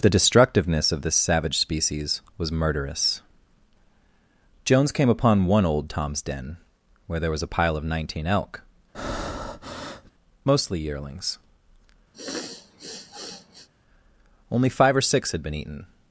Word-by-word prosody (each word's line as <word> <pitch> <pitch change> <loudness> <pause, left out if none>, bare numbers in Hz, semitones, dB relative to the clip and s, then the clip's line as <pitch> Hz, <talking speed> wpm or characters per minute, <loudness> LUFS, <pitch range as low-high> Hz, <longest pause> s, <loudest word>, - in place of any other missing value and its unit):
The - - +6
destructiveness 80 -1 +5
of 75 - -5
this - - 0
savage 80 -4 +2
species 75 -2 0 0.2
was 80 -2 -3
murderous. 80 -3 -1 1.4
Jones 135 +2 +4
came 140 -5 +2
upon 110 -5 +4
one 100 +1 +4
old 75 -1 -2
Tom's 75 -1 -5
den, 70 +3 -9 0.5
where 85 - -4
there 80 -1 -2
was 80 - -4
a - - -6
pile 85 -2 0
of 75 - -7
nineteen 80 -1 -5
elk, 100 +2 -3 1.8
mostly 135 - +1
yearlings. 70 -2 -7 3.1
Only 125 +3 +2
five 135 +2 +5
or 135 - +3
six - - +2
had - - -5
been 75 - -8
eaten. 75 -1 -11
80 Hz, 120 wpm, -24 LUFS, 75-100 Hz, 3.1 s, The